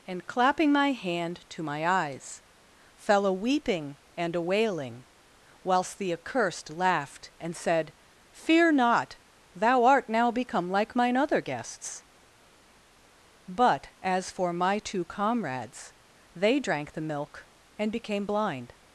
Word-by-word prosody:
and 180 -3 -9
clapping 285 - +3
my 280 -1 +4
hand 175 -7 -5
to 170 - -10
my 155 +2 -3
eyes, 175 -8 -1 0.5
fell 200 -2 +3
a 195 - +3
weeping 190 - -2 0.2
and 170 0 -3
a 175 - 0
wailing, 170 - -1 0.6
whilst 185 -1 0
the 190 -4 -3
accursed 175 -1 -2
laughed 170 -4 -1
and 165 +1 -8
said, 160 -1 -1 0.4
'Fear 330 0 +5
not, 240 -4 +3 0.4
thou 235 +6 +4
art 260 -2 +6
now 235 +2 +3
become 235 -7 -2
like 205 +5 0
mine 245 +1 +3
other 290 +3 +2
guests.' - - -8 1.5
But, 185 - +2
as 185 0 -1
for 180 -2 -3
my 185 +4 +1
two 190 -5 -5
comrades, 200 - -4 0.4
they 210 +10 +3
drank 150 - -3
the 165 - -8
milk 150 -1 -8 0.3
and 215 +1 -2
became 205 -3 -4
blind. 205 - -3
190 Hz, 135 wpm, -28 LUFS, 170-235 Hz, 1.5 s, art